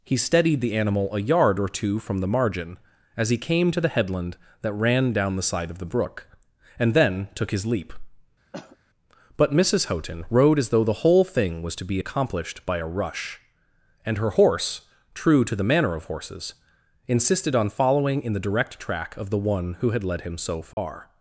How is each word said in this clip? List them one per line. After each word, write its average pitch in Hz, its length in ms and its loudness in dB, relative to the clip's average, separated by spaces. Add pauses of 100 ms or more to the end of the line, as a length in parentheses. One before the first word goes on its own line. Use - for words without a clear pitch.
He 131 140 -2
steadied 165 440 2
the 110 160 -2
animal 101 360 0
a 107 60 -2
yard 113 400 2
or 98 100 0
two 104 300 -2
from 98 200 -4
the 92 80 -2
margin 95 520 -2 (360)
as 113 140 -2
he 120 80 2
came 170 340 2
to 165 100 0
the 160 80 2
headland 90 480 -2 (240)
that 107 120 -4
ran 120 400 2
down 98 220 0
the 92 80 -2
side 85 260 -4
of 87 100 -12
the 95 60 -8
brook, 98 420 -4 (520)
and 117 140 2
then 101 420 2
took - 160 -4
his 98 140 -2
leap. 113 280 -2 (1400)
But 147 160 4
Missus 143 340 2
Houghton 82 440 -6
rode 147 280 6
as 120 100 -2
though 113 160 4
the 107 160 0
whole 180 240 6
thing 85 380 -2
was 85 140 -6
to 92 80 -8
be 95 140 -4
accomplished 92 680 -4
by 90 120 -2
a 82 100 -4
rush, 85 520 -6 (640)
and 110 140 -2
her 107 140 -2
horse, 127 500 2 (320)
true 147 320 4
to 110 100 -4
the 95 80 -2
manner 123 300 2
of 78 120 -8
horses, - 480 -10 (540)
insisted 131 480 0
on 104 140 2
following 139 520 0
in 113 120 -2
the 101 60 -2
direct 101 380 -2
track 82 380 -6
of 101 140 -8
the 104 80 0
one 95 380 -2
who 120 160 0
had - 120 -4
led 87 180 -4
him 85 160 -8
so 82 240 -6
far. - 460 -10 (120)